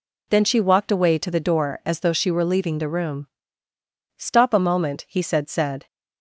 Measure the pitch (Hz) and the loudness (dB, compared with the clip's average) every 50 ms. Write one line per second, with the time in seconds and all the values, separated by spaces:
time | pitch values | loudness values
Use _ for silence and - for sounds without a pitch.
0 | _ _ _ _ _ _ 208 208 208 - - 233 196 185 185 202 - - 208 180 | _ _ _ _ _ _ 2 2 2 2 0 0 4 4 4 2 2 0 0 2
1 | 180 170 160 156 - 175 165 165 151 180 165 160 147 143 135 - _ - 165 - | 2 2 2 0 -2 -2 -2 -2 0 0 0 0 0 -2 -6 -6 _ -6 -6 0
2 | - 170 165 - - 190 165 170 170 175 185 190 180 190 156 151 156 147 160 175 | 0 -2 0 0 -2 -2 0 0 0 0 0 0 0 -2 -4 -4 -4 -4 -4 -4
3 | 175 156 143 143 143 _ _ _ _ _ _ _ _ _ _ _ _ _ _ _ | -4 -4 -6 -8 -10 _ _ _ _ _ _ _ _ _ _ _ _ _ _ _
4 | _ _ _ _ - - - 233 247 247 - 190 185 175 175 180 170 143 143 139 | _ _ _ _ -14 2 4 4 4 4 2 2 2 2 0 0 0 -2 -4 -8
5 | - _ - 185 170 - - 151 147 - - - 151 143 135 143 - _ _ _ | -12 _ -6 -4 -4 0 -2 -2 -2 -2 -4 -4 -2 -2 -4 -10 -12 _ _ _
6 | _ _ _ _ | _ _ _ _